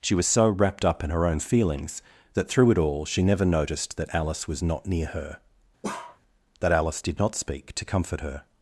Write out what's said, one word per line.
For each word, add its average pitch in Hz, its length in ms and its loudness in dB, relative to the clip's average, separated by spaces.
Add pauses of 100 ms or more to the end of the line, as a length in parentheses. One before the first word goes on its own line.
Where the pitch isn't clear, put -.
She - 140 2
was 87 120 2
so 110 220 4
wrapped 98 340 0
up 87 200 2
in 76 60 -4
her 85 160 2
own 80 140 0
feelings, 78 600 -2 (320)
that 95 140 -2
through 123 240 6
it 98 60 6
all 76 280 0
she - 160 -2
never 98 240 4
noticed 78 520 0
that 80 180 -6
Alice 80 320 -2
was 78 160 -4
not 82 220 -2
near 85 220 -2
her, 73 320 -10 (1200)
that 87 120 2
Alice 80 300 0
did 82 160 -4
not 107 160 0
speak - 400 -8
to - 100 -8
comfort - 380 -4
her. 71 220 -10 (180)